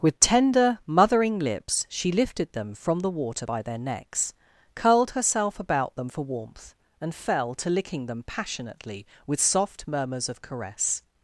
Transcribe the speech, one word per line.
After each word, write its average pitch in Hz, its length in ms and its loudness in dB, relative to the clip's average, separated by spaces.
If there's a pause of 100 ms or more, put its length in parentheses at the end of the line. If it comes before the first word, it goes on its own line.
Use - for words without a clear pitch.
With 156 180 2
tender, 247 680 6
mothering 220 500 4
lips - 500 -2
she - 240 -2
lifted 190 420 0
them 104 200 -6
from 170 280 -2
the 190 80 -2
water 135 360 -4
by 113 220 -4
their 117 160 -6
necks, - 560 -6 (400)
curled 233 380 4
herself - 460 0
about 143 360 0
them 127 160 -6
for 143 160 -6
warmth, 117 480 -10 (260)
and 160 160 -6
fell 127 400 -2
to - 140 -4
licking 175 380 -2
them 120 200 -8
passionately - 800 -10 (180)
with 143 140 -2
soft - 480 0
murmurs 131 400 -4
of - 140 -8
caress. - 600 -6 (240)